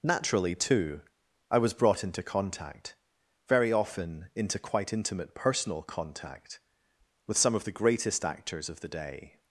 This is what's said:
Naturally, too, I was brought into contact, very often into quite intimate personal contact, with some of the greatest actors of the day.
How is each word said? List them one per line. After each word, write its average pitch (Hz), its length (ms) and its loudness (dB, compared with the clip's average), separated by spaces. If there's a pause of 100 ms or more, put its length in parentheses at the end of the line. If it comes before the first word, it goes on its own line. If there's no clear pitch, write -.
Naturally, 98 520 2
too, 78 460 2 (500)
I 120 80 6
was 117 160 2
brought 110 280 4
into 92 200 -4
contact, - 720 -4 (520)
very 120 240 4
often 90 640 -2
into 107 220 -2
quite - 360 -2
intimate 104 420 -4
personal 98 480 -2
contact, - 760 -10 (680)
with 110 100 -2
some 120 160 6
of 104 120 0
the 107 60 -4
greatest 113 540 2
actors 80 420 -6
of 80 120 -10
the 82 80 -10
day. 76 500 -10 (140)